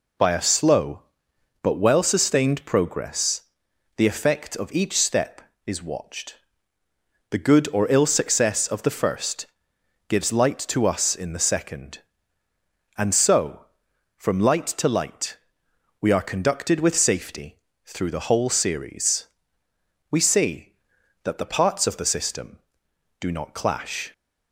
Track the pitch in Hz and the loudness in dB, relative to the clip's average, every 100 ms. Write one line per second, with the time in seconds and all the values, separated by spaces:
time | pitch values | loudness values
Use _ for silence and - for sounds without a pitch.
0 | _ _ 92 87 - - 156 127 71 71 | _ _ 2 2 0 2 4 4 2 -10
1 | _ _ _ _ _ _ 92 78 107 147 | _ _ _ _ _ _ -2 2 4 4
2 | 180 190 - 139 131 139 - 101 85 - | 2 0 2 2 2 -2 0 0 0 -6
3 | 58 - - - _ _ _ _ _ - | -8 -4 -4 -4 _ _ _ _ _ 0
4 | 107 - 147 151 - - 101 170 190 - | 0 2 0 0 -6 -10 -4 -2 -2 0
5 | - 113 - - _ _ - 90 85 71 | 0 0 -2 -10 _ _ -10 -8 -8 -10
6 | - - - - _ _ _ _ _ _ | -10 -14 -14 -18 _ _ _ _ _ _
7 | _ _ _ 101 131 147 147 101 104 135 | _ _ _ -2 4 4 4 0 4 4
8 | 147 - - - 113 104 - 107 139 - | 4 0 0 2 2 0 -4 -2 -4 0
9 | 104 - - - - _ _ _ _ _ | -2 -2 -8 -8 -14 _ _ _ _ _
10 | _ 104 - 113 131 - - 135 104 87 | _ -2 0 2 2 0 -4 2 2 2
11 | - - 90 85 - 92 - 71 67 - | -2 -4 -6 -2 0 0 -4 -14 -14 -20
12 | _ _ _ _ _ _ _ _ _ - | _ _ _ _ _ _ _ _ _ -2
13 | 104 - - 160 76 - _ _ _ _ | 0 2 4 4 2 -10 _ _ _ _
14 | _ _ - 95 110 165 - - 151 107 | _ _ -2 2 4 2 -2 -2 0 0
15 | 73 _ - - _ _ _ _ _ _ | -4 _ -10 -10 _ _ _ _ _ _
16 | 104 98 - 95 92 135 - 165 165 165 | 2 2 0 -2 0 -2 -2 2 2 2
17 | - 90 - - 73 _ _ _ - - | 2 0 -4 -14 -14 _ _ _ -20 -6
18 | 90 85 - 117 123 - 101 78 65 - | -4 -4 0 2 2 0 -2 -4 -8 -4
19 | - - - _ _ _ _ _ _ _ | -2 -2 -6 _ _ _ _ _ _ _
20 | _ 156 - 208 131 78 _ _ _ _ | _ 0 2 2 0 -4 _ _ _ _
21 | _ _ - - 87 - 180 - - - | _ _ -8 -6 -4 2 0 2 -4 -2
22 | 87 78 - - 60 - _ _ _ _ | -4 -2 -4 -8 -14 -18 _ _ _ _
23 | _ _ 90 82 73 - 110 69 - - | _ _ -6 -4 -8 -4 -4 -4 -8 -10
24 | - _ _ _ _ | -12 _ _ _ _